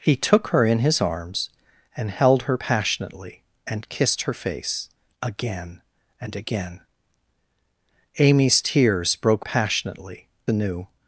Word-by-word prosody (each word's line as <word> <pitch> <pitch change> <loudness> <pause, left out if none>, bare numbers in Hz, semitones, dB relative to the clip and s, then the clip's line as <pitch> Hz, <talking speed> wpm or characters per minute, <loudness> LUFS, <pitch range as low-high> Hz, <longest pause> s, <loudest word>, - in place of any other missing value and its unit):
He 150 - +3
took 210 - +3
her 120 - +3
in 115 +1 +2
his 155 +6 +3
arms 85 +2 -3 0.4
and 110 - -5
held 130 +5 +4
her 130 -2 -1
passionately 125 - -3 0.2
and 110 0 -7
kissed - - +1
her - - -3
face - - -5 0.3
again 95 -8 -7 0.4
and - - -9
again. 95 -4 -6 1.4
Amy's 140 -3 +6
tears 105 - +2
broke 110 -2 +1
passionately - - -3 0.2
anew. 100 -4 -2
110 Hz, 120 wpm, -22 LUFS, 95-130 Hz, 1.4 s, Amy's